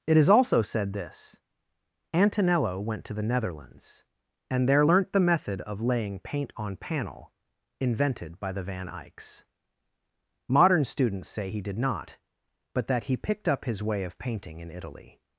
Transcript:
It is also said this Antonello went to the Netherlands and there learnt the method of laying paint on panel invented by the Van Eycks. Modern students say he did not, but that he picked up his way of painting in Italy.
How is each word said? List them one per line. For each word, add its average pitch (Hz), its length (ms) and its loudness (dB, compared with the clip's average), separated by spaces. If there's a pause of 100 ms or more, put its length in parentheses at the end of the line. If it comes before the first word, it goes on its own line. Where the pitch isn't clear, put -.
It 156 100 6
is 151 120 8
also 202 320 6
said 101 320 -2
this - 460 -8 (720)
Antonello 175 680 2
went 107 260 -4
to - 80 -8
the 107 100 -2
Netherlands 98 800 -4 (460)
and 127 180 2
there 143 180 6
learnt 180 280 4
the 202 80 2
method 160 420 0
of 104 200 -6
laying 110 380 -2
paint - 360 -6
on 101 220 -6
panel 92 560 -8 (460)
invented 120 600 -2
by 98 120 -4
the 92 120 -4
Van 92 240 -6
Eycks. 82 560 -12 (1040)
Modern 156 380 6
students 101 420 -2
say 98 240 -6
he 104 120 -4
did 98 180 -4
not, 117 400 -4 (540)
but 123 140 -2
that 123 180 -2
he 127 120 0
picked - 320 -4
up 143 160 0
his 104 180 -4
way 104 200 0
of 87 160 -6
painting 90 420 -6
in 85 100 -10
Italy. 80 480 -12 (200)